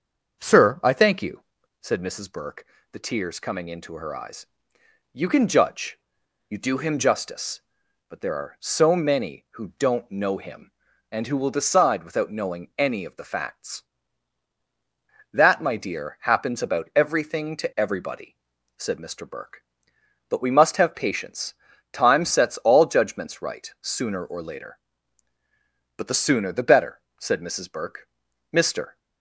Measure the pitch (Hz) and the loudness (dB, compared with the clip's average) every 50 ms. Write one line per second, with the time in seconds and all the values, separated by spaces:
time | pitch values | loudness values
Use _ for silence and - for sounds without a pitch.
0 | _ _ _ _ _ _ _ _ - - - 180 117 104 135 - - 127 135 - | _ _ _ _ _ _ _ _ 2 6 8 8 8 6 4 2 0 0 4 6
1 | 214 214 190 196 104 87 - - _ _ _ _ _ _ _ _ - - 117 92 | 4 4 4 0 -6 -8 -8 -10 _ _ _ _ _ _ _ _ -4 -4 -4 -4
2 | 90 92 - - 101 92 - 82 73 73 - - - _ _ _ _ _ - 104 | -4 -8 -8 -10 -14 -12 -12 -10 -10 -10 -12 -14 -20 _ _ _ _ _ -18 -14
3 | - - 127 110 92 87 82 - - 127 101 92 85 85 85 85 87 - 82 78 | -8 -6 -4 -4 -4 -6 -8 -8 -8 -8 -8 -8 -8 -10 -12 -12 -12 -14 -12 -10
4 | 80 76 69 64 57 52 - - - _ _ _ _ _ _ _ _ _ _ _ | -8 -8 -8 -10 -12 -14 -16 -18 -20 _ _ _ _ _ _ _ _ _ _ _
5 | _ _ _ 123 156 185 294 294 240 - - 135 87 - - - - - - _ | _ _ _ -6 -2 2 2 2 2 4 4 4 4 4 0 -10 -12 -12 -12 _
6 | _ _ _ _ _ _ _ _ _ _ 104 101 - 127 131 127 147 160 151 135 | _ _ _ _ _ _ _ _ _ _ -12 -6 -4 -4 -4 -2 -2 -4 -4 2
7 | 127 127 107 - - - - - - - - - _ _ _ _ _ _ _ _ | 2 2 2 2 -4 -12 -12 -12 -10 -12 -12 -14 _ _ _ _ _ _ _ _
8 | _ _ - _ - 95 78 71 71 73 - _ - - - - 160 156 175 180 | _ _ -16 _ -6 -4 -4 -4 -8 -10 -14 _ -8 -8 2 4 4 4 4 2
9 | 156 147 143 135 110 80 69 - _ _ - - 110 85 _ _ 139 127 123 120 | 2 0 0 0 -2 -6 -10 -14 _ _ -14 -12 -12 -12 _ _ 0 0 0 0
10 | - _ 98 98 101 98 98 95 - 80 - - - _ _ _ _ _ _ _ | -4 _ -8 -4 -2 -2 -2 -4 -6 -12 -16 -16 -20 _ _ _ _ _ _ _
11 | _ _ 110 110 117 120 143 135 135 139 117 147 - - - 185 170 135 110 90 | _ _ -8 -8 -4 -4 -2 -2 -2 -2 -2 -2 -4 2 4 4 4 4 2 -2
12 | 82 82 - 120 104 - 104 107 101 92 87 87 85 _ _ - 143 139 120 101 | -6 -4 -2 -2 -2 -2 -4 -6 -6 -6 -6 -8 -12 _ _ -4 -2 -2 -2 -6
13 | 87 73 _ - - - - 90 71 57 - _ _ - - - _ _ _ _ | -8 -10 _ -16 -12 -8 -6 -6 -6 -8 -12 _ _ -16 -16 -16 _ _ _ _
14 | _ _ _ _ _ _ _ _ _ _ _ _ _ _ _ _ _ _ _ _ | _ _ _ _ _ _ _ _ _ _ _ _ _ _ _ _ _ _ _ _
15 | _ _ _ _ _ _ - 117 151 180 180 - 160 143 113 101 - 98 85 78 | _ _ _ _ _ _ 2 6 6 6 6 2 -2 -4 -4 -4 -6 -8 -8 -6
16 | 73 73 - _ - 120 117 - - 127 123 - 120 90 92 85 82 _ _ 147 | -8 -10 -12 _ 0 0 0 2 0 -4 -4 -4 -2 -2 -2 -2 -2 _ _ 2
17 | 147 147 156 160 151 - - 156 151 156 160 - - - _ - 107 98 101 - | 2 2 -2 -6 -4 -4 -6 -6 -6 -6 -8 -6 -6 -4 _ -2 -2 -2 -2 -6
18 | - - 65 - 69 _ _ _ _ _ _ _ _ _ _ _ - - 82 80 | -6 -8 -10 -10 -14 _ _ _ _ _ _ _ _ _ _ _ -6 -6 -6 -6
19 | 82 - - - - 67 - 58 50 _ - - _ _ _ _ _ _ _ _ | -6 -14 -14 -14 -14 -14 -12 -14 -14 _ -20 -20 _ _ _ _ _ _ _ _
20 | _ _ _ _ _ _ 120 - 127 127 127 143 160 - - - 180 165 - - | _ _ _ _ _ _ -4 -2 0 4 8 8 6 6 6 2 2 2 2 -4
21 | - 104 92 - - - _ - - - _ _ _ _ _ _ _ _ - - | -4 -4 -4 -4 -10 -10 _ -12 -12 -12 _ _ _ _ _ _ _ _ -2 4
22 | 127 123 131 156 175 - - 151 123 - - - _ 110 123 147 165 156 - 131 | 6 6 6 6 2 0 2 2 2 2 0 0 _ 6 8 8 6 6 4 2
23 | 110 98 - - 85 78 - - 85 71 55 - - - - _ - - - - | 2 2 -4 -10 -12 -12 -12 -10 -8 -8 -8 -10 -16 -20 -20 _ -10 -8 -6 -4
24 | 131 110 98 92 85 - 85 87 82 82 76 65 - - - _ _ _ _ _ | -4 -4 -4 -6 -8 -8 -10 -10 -8 -10 -12 -12 -14 -16 -20 _ _ _ _ _
25 | _ _ _ _ _ _ _ _ _ _ _ _ _ _ _ _ _ _ _ - | _ _ _ _ _ _ _ _ _ _ _ _ _ _ _ _ _ _ _ -12
26 | - - 127 - - - 139 117 101 92 87 123 123 - 147 123 - - - _ | -6 -4 -4 -2 2 2 2 2 2 -2 -4 -4 6 6 6 6 6 0 -12 _
27 | _ _ _ _ - - 110 82 82 85 - - 92 - - 78 82 92 _ - | _ _ _ _ -2 -2 -2 -2 -2 -10 -8 -10 -10 -10 -8 -10 -10 -8 _ -18
28 | _ _ _ _ _ _ _ _ _ _ - 170 165 - - - - - _ _ | _ _ _ _ _ _ _ _ _ _ 0 0 0 0 -2 -6 -8 -8 _ _
29 | _ _ _ _ | _ _ _ _